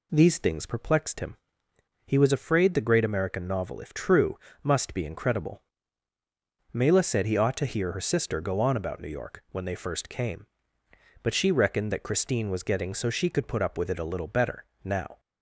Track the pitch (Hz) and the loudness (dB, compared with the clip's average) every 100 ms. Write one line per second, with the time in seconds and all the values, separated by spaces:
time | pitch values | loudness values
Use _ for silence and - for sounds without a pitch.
0 | _ 151 170 - 92 78 - 117 - 156 | _ 6 6 6 -2 -2 -6 -8 0 0
1 | - - - - _ _ _ _ _ _ | 0 -8 -10 -10 _ _ _ _ _ _
2 | - 135 139 139 - 165 185 165 113 113 | -2 4 4 2 2 4 4 2 4 4
3 | 107 101 95 95 90 95 90 - - - | 4 -2 -2 -4 -4 -2 -4 -8 -12 -10
4 | - 180 82 - - - 139 135 - 95 | 2 4 4 -2 -16 -8 0 0 0 -6
5 | 78 80 - 107 76 - _ _ _ _ | -6 -4 -2 -2 -4 -12 _ _ _ _
6 | _ _ _ _ _ _ _ 117 131 185 | _ _ _ _ _ _ _ 0 4 4
7 | 175 110 101 104 113 - 135 110 90 92 | 4 0 2 2 2 0 -4 -2 -2 -4
8 | - 175 - 80 92 95 123 123 85 - | -2 -2 -2 -4 -2 0 0 0 -4 -8
9 | 80 73 57 - _ 95 90 87 90 82 | -10 -10 -10 -16 _ -8 -6 -6 -6 -6
10 | - - 120 85 - _ _ _ _ _ | -8 -6 -6 -6 -14 _ _ _ _ _
11 | _ - 117 - 190 156 101 110 107 95 | _ -4 -2 2 2 4 4 2 -2 -4
12 | - - - 123 107 92 - 95 90 98 | -2 -4 0 -2 0 -4 -2 -2 -2 -2
13 | 120 - 175 - - 113 92 - 98 85 | -2 0 0 -2 -2 -2 -2 -2 -4 -2
14 | 82 87 78 120 120 - _ _ 95 98 | -4 -4 -2 0 0 -4 _ _ -4 -4
15 | 73 - _ _ | -4 -16 _ _